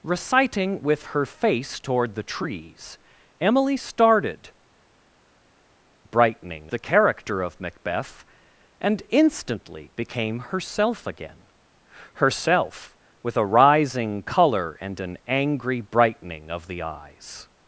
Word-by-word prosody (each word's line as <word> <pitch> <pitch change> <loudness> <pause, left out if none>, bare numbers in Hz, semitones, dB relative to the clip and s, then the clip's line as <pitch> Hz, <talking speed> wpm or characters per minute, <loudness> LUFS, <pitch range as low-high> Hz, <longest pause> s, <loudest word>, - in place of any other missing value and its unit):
Reciting 195 +2 +1
with 150 +1 -1
her 145 -2 -1
face 125 +2 -2
toward 125 -5 -2
the 105 - -6
trees, 80 -4 -9 0.4
Emily 270 - +3
started, 225 -4 +2 1.5
brightening 90 -9 0
the - - -4
character 95 - +2
of 90 -2 -7
Macbeth, - - -7 0.6
and 205 +1 0
instantly 125 - 0
became 115 -1 -4
herself 195 - -3
again: - - -12 0.7
herself, - - +1 0.3
with 120 -1 -4
a - - +3
rising 125 -2 +5
color - - +2
and 95 0 -9
an 90 -2 -8
angry 130 -1 -1
brightening 100 -8 0
of 85 0 -8
the 90 -3 -8
eyes. 75 -2 -13
120 Hz, 105 wpm, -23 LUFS, -, 1.5 s, rising